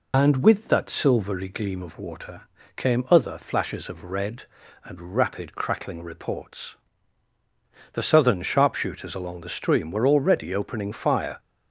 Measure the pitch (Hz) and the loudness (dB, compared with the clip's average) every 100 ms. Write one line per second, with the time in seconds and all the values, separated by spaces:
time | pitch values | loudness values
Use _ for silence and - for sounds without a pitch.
0 | _ 135 143 135 165 214 - 110 - - | _ 4 4 6 6 4 2 0 0 0
1 | 143 123 98 95 95 95 104 92 87 - | 4 4 0 -6 -6 -4 -4 -4 -8 -10
2 | 92 80 - 90 - _ - - 131 120 | -10 -10 -14 -16 -20 _ -20 -4 0 0
3 | 123 170 113 82 - 110 - 92 - 85 | 6 4 4 -12 -2 -2 -2 -8 -8 -12
4 | 90 98 101 123 - _ - - - 87 | -6 -4 -4 -6 -18 _ -20 -20 -16 -12
5 | 87 101 123 - 85 - - - - 85 | -4 0 0 -2 -12 -8 -6 -4 -6 -10
6 | 85 80 - 78 - - - - _ _ | -10 -8 -6 -6 -8 -16 -16 -18 _ _
7 | _ _ _ _ _ _ _ _ - - | _ _ _ _ _ _ _ _ -10 -6
8 | - 160 123 92 90 - 139 - 95 - | 4 6 6 2 0 2 2 2 -6 -6
9 | 90 95 90 87 87 - - 139 80 101 | -10 -8 -8 -8 -10 -6 0 0 0 0
10 | 131 147 147 175 85 95 101 113 101 - | 2 2 2 0 0 -4 -4 -4 -6 -2
11 | 151 123 71 - _ _ _ | 0 0 -2 -8 _ _ _